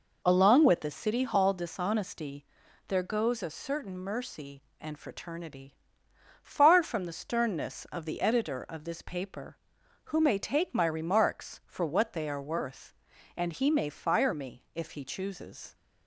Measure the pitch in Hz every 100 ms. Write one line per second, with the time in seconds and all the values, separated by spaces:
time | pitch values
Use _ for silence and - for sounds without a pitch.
0 | _ _ 185 180 190 262 294 170 151 -
1 | 214 233 254 202 190 180 170 - 185 220
2 | 214 - 147 143 _ _ _ _ - 190
3 | 180 214 226 240 233 - - 294 214 185
4 | 190 220 247 - 143 139 _ _ 160 147
5 | 139 - - 170 165 135 139 _ _ _
6 | _ _ - - - - 294 359 311 202
7 | 180 - - 233 233 170 123 - - 170
8 | 156 175 202 240 185 131 - 160 156 165
9 | - 180 196 - 139 - _ _ _ _
10 | - 320 311 202 - 277 359 208 165 160
11 | 165 208 170 - - - _ - 160 170
12 | 220 - 151 143 139 165 131 - - _
13 | _ - - - 175 160 277 302 147 -
14 | - 180 262 156 131 123 _ 160 160 156
15 | 131 - 196 185 87 123 - _ _ _